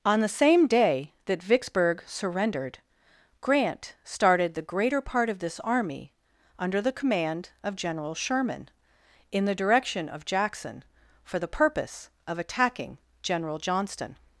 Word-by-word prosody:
On 210 +1 +4
the 215 -2 -1
same 320 +3 +8
day 225 - +3
that 185 -3 -2
Vicksburg 190 -6 +2
surrendered 185 - -3 0.6
Grant 280 +1 +1
started 180 -4 +3
the 160 - -5
greater 225 - 0
part 245 -3 0
of 215 - -3
this 170 -2 -7
army, 225 - -2 0.5
under 185 +2 -1
the 260 - +1
command 180 - -2
of 205 -1 -5
General 160 -4 -5
Sherman, 260 +7 -2 0.6
in 200 -2 +1
the 200 0 +1
direction 195 - +2
of 150 +2 -12
Jackson 195 +3 -3 0.4
for 185 - -5
the 175 -1 -4
purpose 305 - 0 0.2
of 170 0 -6
attacking 250 +7 -1 0.2
General 165 -4 -3
Johnston. 185 +4 -3
195 Hz, 140 wpm, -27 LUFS, 170-240 Hz, 0.6 s, same